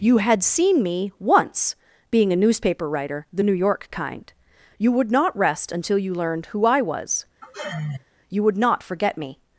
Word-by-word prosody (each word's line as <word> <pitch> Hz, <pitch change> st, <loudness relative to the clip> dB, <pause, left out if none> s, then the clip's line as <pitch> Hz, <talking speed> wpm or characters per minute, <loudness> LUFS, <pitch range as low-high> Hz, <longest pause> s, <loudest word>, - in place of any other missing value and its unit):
You 240 Hz, +2 st, +6 dB
had 220 Hz, -2 st, +3 dB
seen 350 Hz, -, +4 dB
me 185 Hz, +1 st, -3 dB
once. 315 Hz, -, +3 dB, 0.3 s
Being 215 Hz, -5 st, +3 dB
a 180 Hz, -, +1 dB
newspaper 205 Hz, -7 st, +1 dB
writer 145 Hz, 0 st, -5 dB
the 195 Hz, +3 st, -1 dB
New 205 Hz, 0 st, +2 dB
York 195 Hz, +2 st, 0 dB
kind -, -, -8 dB, 0.5 s
you 235 Hz, +4 st, +2 dB
would 245 Hz, -3 st, 0 dB
not 275 Hz, -, +2 dB
rest 170 Hz, -4 st, 0 dB
until 175 Hz, +4 st, -1 dB
you 190 Hz, -2 st, -3 dB
learned 165 Hz, -1 st, -4 dB
who 210 Hz, +1 st, -4 dB
I 245 Hz, +5 st, +5 dB
was. -, -, -2 dB, 1.0 s
You 205 Hz, +2 st, -2 dB
would 215 Hz, -2 st, +3 dB
not 240 Hz, +3 st, +2 dB
forget 185 Hz, 0 st, -3 dB
me. 135 Hz, -4 st, -10 dB
200 Hz, 175 wpm, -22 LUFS, 175-230 Hz, 1.0 s, You